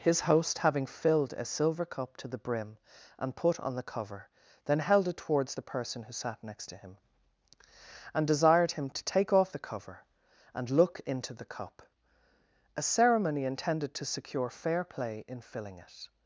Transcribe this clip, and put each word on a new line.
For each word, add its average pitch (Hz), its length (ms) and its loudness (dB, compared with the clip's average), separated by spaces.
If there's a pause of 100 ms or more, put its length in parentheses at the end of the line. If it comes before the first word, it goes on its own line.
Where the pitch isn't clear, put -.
"His 170 200 4
host 165 360 4
having 139 300 2
filled 156 460 2
a - 120 -6
silver 160 400 0
cup - 320 -8
to - 100 -10
the 120 120 -8
brim, 110 400 -4 (400)
and 131 160 -4
put 170 240 2
on 131 160 -4
the 123 80 -4
cover, 101 480 -8 (340)
then 147 140 2
held 190 280 4
it 175 100 -6
towards 139 380 0
the 131 80 -8
person 120 420 -8
who 117 100 -16
sat 113 280 -8
next - 260 -12
to 90 100 -14
him, 98 220 -18 (1120)
and 156 120 2
desired 160 460 6
him 139 200 -6
to - 120 -10
take 196 300 2
off 190 180 4
the - 160 -10
cover, - 400 -12 (480)
and 123 160 -6
look 160 380 4
into 131 260 -6
the 113 120 -12
cup, - 360 -12 (920)
a 147 80 -4
ceremony 214 600 2
intended 147 520 -2
to 143 100 -6
secure 127 460 -4
fair 170 320 -2
play 113 440 -6
in 123 140 -10
filling 104 380 -10
it. - 300 -20 (160)